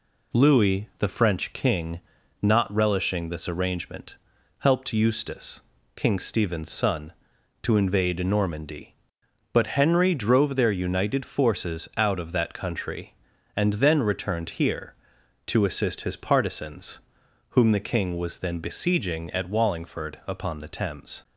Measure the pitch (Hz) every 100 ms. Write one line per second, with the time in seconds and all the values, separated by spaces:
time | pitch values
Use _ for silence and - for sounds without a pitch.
0 | _ _ _ 120 143 135 101 95 107 _
1 | 98 - 113 92 - - 131 92 82 85
2 | _ _ _ _ 104 110 - 104 107 98
3 | - 87 85 85 - 85 92 90 - 90
4 | - - _ _ _ _ 139 131 - 110
5 | 113 110 - - - - _ _ _ -
6 | 123 98 - 117 98 82 78 - 113 80
7 | 78 - _ _ _ _ - 107 95 95
8 | 90 87 92 104 95 78 78 73 - _
9 | _ _ _ _ _ 120 - - 147 170
10 | 185 151 104 127 143 131 117 98 90 92
11 | 104 135 - - 127 101 85 82 - -
12 | 107 92 85 85 82 - 92 87 - 87
13 | - _ _ _ _ - 104 104 139 160
14 | 107 101 - 85 82 - 139 76 - _
15 | _ _ _ _ - 113 98 - 95 -
16 | 98 - - 139 101 - 78 71 - -
17 | _ _ _ _ _ - 113 104 - 117
18 | 92 87 87 - 90 85 82 - 180 180
19 | 98 80 82 92 90 107 113 85 80 -
20 | 78 - - 95 90 78 78 - 92 73
21 | - - _